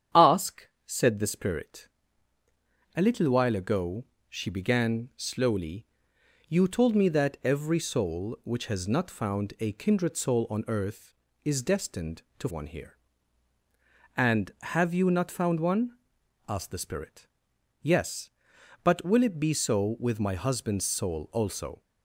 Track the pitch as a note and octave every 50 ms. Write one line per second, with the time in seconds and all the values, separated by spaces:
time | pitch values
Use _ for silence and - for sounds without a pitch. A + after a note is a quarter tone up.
0 | _ _ _ E3+ E3+ C#3 D#3 G3 - - _ - - _ _ _ _ - - -
1 | - B2 G#2+ G2+ G#2+ G2+ - _ - G#2 E2+ D2 - _ - - - _ _ _
2 | _ _ _ _ _ _ _ _ _ _ _ _ _ _ _ _ _ _ _ E3
3 | F#3 A#3 A#3+ - F3+ C#3 B2 B2 B2+ B2 A2+ G2 F#2 - A2 F#2+ F2+ F2 F#2 A2+
4 | - _ _ _ _ _ - - - A2 F2+ G2 F2+ - B2 B2 A#2 A2+ A2+ A2+
5 | A#2+ B2+ _ - - - - - B2+ B2 G#2+ G2 E2+ D#2 E2+ G#2+ - _ _ _
6 | _ _ _ _ _ _ _ _ _ _ D#3 F3 F#3+ F#3 - - B3 B3+ G#3+ G#3
7 | G3 F#3 D3+ D3+ C#3+ C#3 - _ - B2 C#3 C#3+ D3+ D#3 E3 E3 - - - C3
8 | G2+ E2+ D#2+ E2+ F#2+ G#2+ C3+ _ _ A2 A#2 A#2 - - A2 F#2 F2+ G2+ A2+ E3
9 | F#3 - - - A#2 G2+ G2+ G2+ G2+ G2 - _ A2+ A2 G2+ - - G#3 G#3+ F#3+
10 | F3 D#3+ - - - C3+ B2 A#2 A2+ - G#2+ G#2 A2 - A2+ G#2 G2 G2 - -
11 | - - _ _ _ _ _ _ _ D3+ C#3+ C3+ A#2+ - G3 G3 - - - F#2+
12 | E2 D#2 E2 - _ _ _ _ - - E2 D#2 D2 D2 D#2 D2+ - - _ _
13 | _ _ _ _ _ _ _ _ _ _ _ _ _ _ _ _ _ _ _ _
14 | - _ _ - B2+ A#2+ A2+ A2 F#2+ - - _ - - - D#3+ F3+ F3 E3+ F3+
15 | F#3+ F3+ F3+ F3 F3 - - - F3+ F3 E3+ D#3+ D#3+ F3 F#3+ G#3+ B3 A#3+ - _
16 | _ _ _ _ _ _ _ _ _ - G#2+ F#2+ - - - F2+ - _ - D2
17 | D#2 - _ - - _ _ _ _ _ _ _ _ _ _ _ - C#3 F3 C#3+
18 | A2+ - - - - - _ _ _ _ _ - - - - _ _ F3 F3 F3
19 | - E3+ G#3+ B3 B3 A#3 F3 D3 D3+ D#3 D3 - - - A#2 G2+ G2+ G#2 A#2 -
20 | A#2+ A#2+ A2+ G#2 G#2 G2 F#2+ F2+ - C3 C3 A2+ - A2+ G2+ F#2+ - - - -
21 | G#2+ F#2 E2 D#2 D2+ - - A#2 A2 F#2+ - - - C2+ - - _ _ _ _